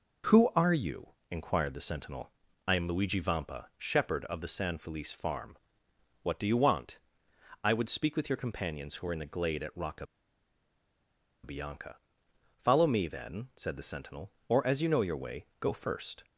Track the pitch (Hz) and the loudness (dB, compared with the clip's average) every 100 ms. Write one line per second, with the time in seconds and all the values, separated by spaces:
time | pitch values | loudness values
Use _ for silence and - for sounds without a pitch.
0 | _ _ - 214 226 - 175 165 87 50 | _ _ 8 8 8 4 4 2 0 -6
1 | - _ _ 85 - 90 73 65 - 73 | -12 _ _ -8 0 0 0 -2 -4 -4
2 | - 65 - _ _ _ - 92 87 87 | -6 -10 -12 _ _ _ 0 2 2 0
3 | 92 95 85 82 76 65 - _ - 156 | 0 0 0 -2 -2 -10 -12 _ 0 0
4 | - 76 - 85 82 - 92 82 - 78 | 0 -4 -4 -6 -4 -2 -2 -4 -6 -8
5 | 73 - 82 69 57 - _ _ _ _ | -8 -6 -4 -4 -8 -18 _ _ _ _
6 | _ _ 87 82 104 117 139 80 58 - | _ _ -4 -2 2 4 4 4 -2 -18
7 | _ _ _ _ - - 104 110 113 - | _ _ _ _ -20 -2 0 2 2 0
8 | 156 156 - 135 123 - 90 76 71 - | 0 -2 -2 -4 -4 -4 -4 -4 -8 -6
9 | 87 82 76 90 85 73 71 87 80 - | -4 -4 -4 -2 -2 -2 -6 -6 -8 -6
10 | 76 _ _ _ _ _ _ _ _ _ | -14 _ _ _ _ _ _ _ _ _
11 | _ _ _ _ - 69 71 71 - - | _ _ _ _ -12 -8 -8 -10 -14 -16
12 | _ _ _ _ _ _ - 143 165 113 | _ _ _ _ _ _ 4 6 6 4
13 | 82 67 58 85 131 - - 69 - 73 | 0 -4 -8 -8 -10 -8 -6 -6 -6 -8
14 | - 71 82 _ _ 123 131 139 160 143 | -8 -12 -12 _ _ 2 2 0 2 2
15 | 95 73 62 67 - _ - - - - | 2 -2 -6 -8 -12 _ -4 -2 -6 -6
16 | - - _ | -8 -12 _